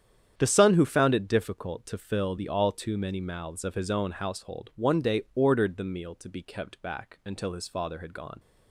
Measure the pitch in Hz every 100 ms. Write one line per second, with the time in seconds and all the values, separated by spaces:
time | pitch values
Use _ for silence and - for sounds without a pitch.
0 | _ _ _ _ 135 - 208 175 143 143
1 | 135 123 98 110 - 98 95 82 - 101
2 | - 107 95 92 90 95 101 - - 104
3 | 95 95 90 87 82 85 98 98 92 104
4 | 98 87 98 95 - 82 - - 120 165
5 | 120 107 - - 135 127 101 90 95 90
6 | 85 85 92 92 - - 80 - 92 76
7 | - - 98 98 98 87 - 92 85 80
8 | 85 87 - - _ _ _